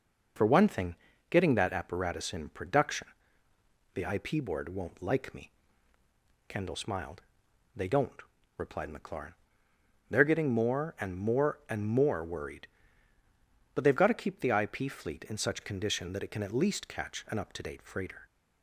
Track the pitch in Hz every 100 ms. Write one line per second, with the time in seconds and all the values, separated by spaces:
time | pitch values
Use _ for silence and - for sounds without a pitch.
0 | _ _ _ - 107 151 202 - 90 85
1 | _ _ _ 170 175 110 90 92 - 90
2 | 90 82 - 85 73 - 87 139 - -
3 | - _ _ _ _ _ _ _ _ 101
4 | 82 98 - 156 123 73 71 95 87 -
5 | 90 135 - - 73 _ _ _ _ _
6 | _ _ _ _ _ 110 90 - - 95
7 | 69 80 _ _ _ _ _ - 95 135
8 | 127 - - _ _ - 85 - 76 76
9 | - 80 73 - _ _ _ _ _ _
10 | _ 107 147 160 151 113 117 135 160 -
11 | 98 90 107 123 147 - - 107 104 120
12 | 147 90 82 82 69 71 - _ - _
13 | _ _ _ _ _ _ _ - 139 127
14 | 196 226 202 - 131 107 104 - 135 -
15 | - - - 107 - - - 98 101 -
16 | 87 95 95 107 98 117 202 - - -
17 | 73 - - 110 85 - 80 69 - 98
18 | 95 - - _ _ _